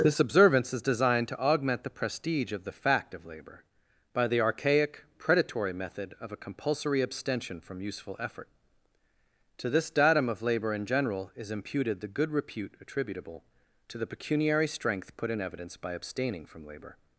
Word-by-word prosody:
This 155 Hz, -1 st, +5 dB
observance 155 Hz, -6 st, +7 dB
is 125 Hz, -, -2 dB
designed 125 Hz, -2 st, +3 dB
to -, -, -7 dB
augment 135 Hz, -3 st, +2 dB
the 140 Hz, -, -7 dB
prestige 125 Hz, +4 st, -3 dB
of 100 Hz, -3 st, -6 dB
the -, -, -7 dB
fact -, -, +1 dB
of 85 Hz, -, -13 dB
labor, 80 Hz, -3 st, -16 dB, 0.5 s
by 120 Hz, -1 st, +2 dB
the 120 Hz, 0 st, +2 dB
archaic, 145 Hz, +7 st, +2 dB
predatory 155 Hz, -, +2 dB
method 95 Hz, +1 st, -8 dB
of 115 Hz, -2 st, -10 dB
a 105 Hz, -, -9 dB
compulsory 140 Hz, +6 st, -1 dB
abstention 130 Hz, -8 st, -3 dB
from 95 Hz, +2 st, -12 dB
useful 100 Hz, 0 st, -8 dB
effort. -, -, -8 dB, 1.1 s
To 125 Hz, -, -4 dB
this 160 Hz, +4 st, +2 dB
datum 150 Hz, -4 st, +5 dB
of 110 Hz, -1 st, -5 dB
labor 115 Hz, -2 st, 0 dB
in 105 Hz, -1 st, -4 dB
general 105 Hz, -8 st, -1 dB
is 110 Hz, -3 st, -10 dB
imputed 110 Hz, 0 st, -3 dB
the 105 Hz, -, -7 dB
good 150 Hz, +10 st, -1 dB
repute 115 Hz, -8 st, -4 dB
attributable 90 Hz, -, -7 dB, 0.5 s
to -, -, -9 dB
the -, -, -3 dB
pecuniary 155 Hz, +1 st, +1 dB
strength 120 Hz, -, -3 dB
put 115 Hz, -, -3 dB
in 110 Hz, -3 st, -2 dB
evidence 90 Hz, 0 st, -8 dB
by 90 Hz, -, -8 dB
abstaining 100 Hz, -, -5 dB
from 80 Hz, -2 st, -17 dB
labor. 75 Hz, 0 st, -15 dB
120 Hz, 170 wpm, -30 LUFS, 100-145 Hz, 1.1 s, observance